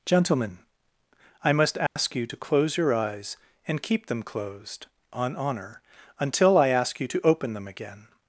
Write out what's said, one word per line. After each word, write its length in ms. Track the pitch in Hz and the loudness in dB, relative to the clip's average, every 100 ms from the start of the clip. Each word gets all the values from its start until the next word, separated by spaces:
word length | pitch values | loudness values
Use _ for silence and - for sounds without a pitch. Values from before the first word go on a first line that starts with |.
| - | 4
"Gentlemen, 500 | 180 175 143 110 90 _ _ _ _ _ _ _ _ | 2 4 0 -2 -10 _ _ _ _ _ _ _ _
I 80 | 156 | 0
must 260 | 147 151 180 | 2 2 0
ask 380 | 156 - - 131 | -4 -4 -6 -4
you 100 | 117 | -6
to 100 | - | -8
close 420 | - 143 151 147 | 0 2 2 0
your 160 | 160 | 0
eyes, 420 | 113 107 104 101 - _ _ - | 0 -2 -6 -12 -16 _ _ -6
and 140 | 156 | -6
keep 240 | - 220 - | -2 -4 -2
them 160 | 120 | -8
closed, 640 | 107 113 104 98 - - - _ _ | -6 -8 -8 -10 -16 -18 -18 _ _
on 240 | 113 123 151 | -6 -6 -4
honor, 460 | 139 117 95 110 _ - - - | -6 -6 -10 -18 _ -20 -20 -6
until 360 | 143 - 190 190 | -4 4 6 6
I 120 | 135 | 6
ask 320 | 127 123 - | 2 0 -4
you 80 | |
to 160 | 131 123 | -4 2
open 320 | 165 160 120 | 2 2 -2
them 140 | 107 98 | -6 -10
again. 420 | 95 104 101 107 _ | -12 -14 -14 -20 _